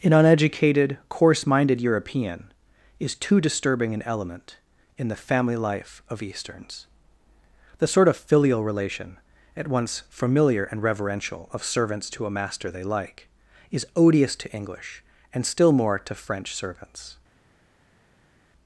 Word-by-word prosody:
An 175 -4 +5
uneducated, 150 -3 +5
coarse 160 -2 +4
minded 135 -3 +3
European 115 - -3 0.5
is - - -4
too 200 -1 +3
disturbing 130 -6 0
an 105 - -5
element 100 -7 -8 0.4
in 120 -4 -4
the 105 - -5
family 125 +2 -1
life 105 -3 -6
of - - -10
Easterns; - - -12 0.9
the 160 - +2
sort 190 +3 +6
of 160 - +5
filial 140 -7 +3
relation, 100 -3 -6 0.4
at 145 - -7
once 125 -5 -3
familiar 125 -5 +2
and 110 0 -9
reverential 100 -2 -4
of - - -8
servants 105 -4 -2
to 115 - -7
a - - -5
master 100 -2 -6
they 90 +1 -11
like, 100 -2 -6 0.4
is - - -4
odious 160 -5 +6
to - - -12
English 100 -4 -12 0.3
and 125 -1 -3
still 170 +4 +4
more 110 -7 +2
to 100 - -11
French - - -8
servants. 65 +1 -11
120 Hz, 140 wpm, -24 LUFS, 105-145 Hz, 0.9 s, sort